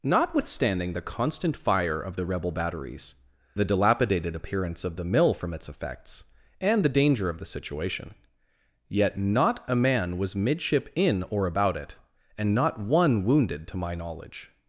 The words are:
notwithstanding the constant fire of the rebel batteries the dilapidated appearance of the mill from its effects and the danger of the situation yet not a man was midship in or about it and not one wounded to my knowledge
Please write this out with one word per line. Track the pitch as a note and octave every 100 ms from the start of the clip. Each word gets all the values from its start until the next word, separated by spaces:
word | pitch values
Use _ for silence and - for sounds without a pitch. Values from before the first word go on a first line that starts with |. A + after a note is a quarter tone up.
notwithstanding | C3 G3 F4 D#4 - - A#2+ F#2 F2+
the | F2+
constant | - - B2+ - E3+
fire | C#3+ - F#2+ F2 D#2
of | F#2
the | F2+
rebel | F2+ F2+ F2
batteries | E2 E2+ E2+ C2 B1+ - - _ _ _ -
the |
dilapidated | G2+ F#2+ G#2 A#2 A#2 F#2 E2 D#2+
appearance | - G2 F2+ E2+
of | F2+
the | E2+
mill | E2+ A#2 E3
from | G2 E2+
its | D#2+ -
effects | D2 D2 B1 - - - _ _ _
and | F#3 A3+
the | D3+
danger | C3 D3 B2 F#2
of | D#2
the | -
situation | C#2+ - D2 F#2 - - - _ _ _ _ _ _ _
yet | G2+ G2 -
not | G2 A2 F3+ A#3+ -
a |
man | B2 B2 B2+ F2+ F2+
was | F#2+
midship | G2 G#2+ D#3+ - C#3+ - -
in | F#3+ G2
or | F2+ G#2 F#2+
about | E2 G2+ D#2
it | C#2+ - _ _ _ -
and | G#2+
not | G#2+ D#3 -
one | G#2 D#3+ E3+ A2
wounded | F#2+ D3+ G2+ D#2 D#2+
to | F#2
my | F2
knowledge | E2+ E2+ D#2+ - - - _